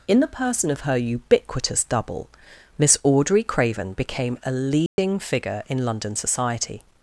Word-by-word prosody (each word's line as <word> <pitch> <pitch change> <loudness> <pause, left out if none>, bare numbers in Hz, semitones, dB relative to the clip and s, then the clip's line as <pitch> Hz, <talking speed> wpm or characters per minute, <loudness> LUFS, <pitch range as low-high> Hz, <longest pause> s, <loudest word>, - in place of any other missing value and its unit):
In 200 +6 +5
the 300 - +3
person 250 - -1
of 140 - -5
her 135 -3 0
ubiquitous 120 0 +1
double, - - -4 0.5
Miss 150 -1 +8
Audrey 140 +10 +4
Craven 110 - -2
became 125 -1 -4
a 130 - -3
leading 165 +9 0
figure 105 - -4
in 130 -2 -2
London 110 -2 -4
society. 120 0 -2
130 Hz, 145 wpm, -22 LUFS, 120-160 Hz, 0.5 s, Miss